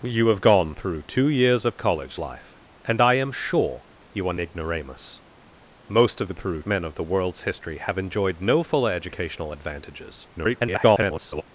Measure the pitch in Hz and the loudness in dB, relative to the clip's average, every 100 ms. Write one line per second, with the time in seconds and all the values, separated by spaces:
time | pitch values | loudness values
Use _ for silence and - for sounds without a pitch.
0 | 123 113 113 104 117 101 80 76 98 80 | -2 2 4 6 6 6 4 -4 -4 -6
1 | - - 139 139 123 123 120 - 110 80 | -2 2 2 4 4 4 0 0 0 0
2 | 69 - 73 62 - - - - - 113 | -4 -8 -8 -10 -18 -20 -20 -10 -4 4
3 | 120 131 135 131 - - 87 62 - - | 4 4 0 -4 0 0 0 -4 -16 -20
4 | - 101 92 85 85 87 80 82 71 65 | -10 -4 -2 -2 -6 -6 -4 -4 -6 -10
5 | - - - - - - - - - 104 | -8 -10 -14 -20 -20 -20 -20 -20 0 4
6 | 120 - 92 92 98 82 98 101 82 78 | 4 2 -6 -4 -4 -4 -2 -2 -2 -6
7 | 82 95 92 - - - - 76 - 95 | 0 0 0 -4 -6 -6 -8 -6 -4 -4
8 | 95 107 98 85 98 151 165 147 117 90 | -4 -2 -2 0 2 2 2 0 0 -2
9 | 87 - 85 - 80 73 76 73 - 71 | -6 -6 -8 -6 -8 -6 -8 -10 -12 -16
10 | - - - - 80 127 120 98 113 104 | -14 -14 -14 -4 -2 0 -2 4 4 6
11 | 101 80 - 90 - | 4 -2 -6 -8 -8